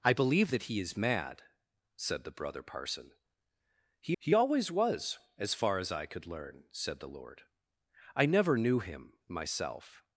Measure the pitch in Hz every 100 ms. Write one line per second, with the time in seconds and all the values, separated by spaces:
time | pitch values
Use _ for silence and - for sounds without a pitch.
0 | 127 123 131 165 196 127 - 107 87 -
1 | 113 110 69 - - _ _ _ _ -
2 | - 78 78 - 71 69 - - 69 69
3 | 67 _ _ _ _ _ _ _ _ _
4 | - 170 - 208 269 294 202 170 233 107
5 | - - _ - 104 - 110 95 90 82
6 | 76 90 85 80 71 73 _ - - 71
7 | 69 69 62 - _ _ _ _ _ _
8 | - - 143 190 175 123 117 127 92 73
9 | 62 _ _ 85 78 - 73 58 - -
10 | _